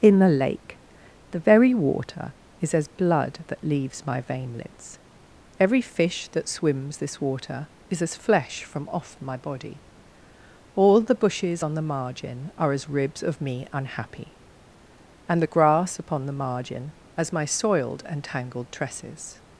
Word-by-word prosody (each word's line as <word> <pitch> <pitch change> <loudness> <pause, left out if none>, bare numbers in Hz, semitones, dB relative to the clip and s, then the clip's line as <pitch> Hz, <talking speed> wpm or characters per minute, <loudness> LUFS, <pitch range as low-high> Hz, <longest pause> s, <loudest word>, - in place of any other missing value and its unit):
In 210 -2 +10
the 190 -1 +8
lake 135 -4 0 0.5
the - - -5
very 220 +9 +8
water - - -2 0.3
Is 165 -4 -3
as 155 -3 +2
blood 170 -3 0
that - - -8
leaves 140 -4 -3
my 130 -2 -1
veinlets; 125 -1 -9 0.6
Every 240 +7 +6
fish 170 -7 -1
that 160 - -3
swims 145 -2 -1
this 145 - -7
water, 135 +1 -5 0.2
Is 180 -2 -2
as 170 -1 -1
flesh 205 -7 +1
from 150 0 -9
off 175 - -7
my 130 -1 -7
body; 135 0 -10 0.9
All 200 +3 +8
the 230 +3 +3
bushes 185 -7 0
on 155 -1 -2
the 155 - -2
margin 135 +1 -6
Are 160 -3 +2
as 140 +2 -3
ribs 140 0 -2
of 165 -4 -3
me 130 -2 -5
unhappy; 135 -3 -8 0.9
And 170 -1 +2
the 160 - +2
grass 160 +3 +5
upon 145 -3 -5
the 140 0 -6
margin 125 +2 -6 0.2
As 165 +1 -2
my 155 -3 -1
soiled 180 - +1
and 150 -4 -7
tangled 125 -2 -7
tresses." - - -9
150 Hz, 155 wpm, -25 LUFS, 135-175 Hz, 0.9 s, In